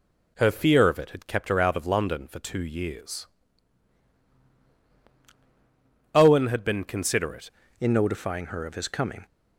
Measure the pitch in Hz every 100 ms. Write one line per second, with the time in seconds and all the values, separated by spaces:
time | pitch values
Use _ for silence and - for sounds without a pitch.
0 | _ _ _ - 110 - 156 143 98 78
1 | 71 - - 104 - 92 90 87 80 101
2 | 101 78 67 87 - 98 85 80 90 67
3 | - - - _ _ _ _ _ _ _
4 | _ _ _ _ _ _ _ _ _ _
5 | _ _ _ _ _ _ _ _ _ _
6 | _ 151 156 147 123 117 104 104 92 101
7 | 90 113 80 64 - _ _ _ 120 117
8 | 104 101 - 90 85 87 82 87 - -
9 | 123 - - _ _